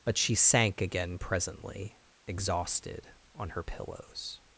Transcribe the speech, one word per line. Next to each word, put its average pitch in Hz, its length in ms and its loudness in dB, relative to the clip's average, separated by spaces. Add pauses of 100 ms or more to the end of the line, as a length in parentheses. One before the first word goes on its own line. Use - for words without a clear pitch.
But 113 140 2
she - 180 4
sank 110 460 6
again 90 360 -2
presently, - 800 -4 (280)
exhausted, 90 800 -2 (280)
on 98 140 -6
her - 140 -4
pillows. - 800 -10 (160)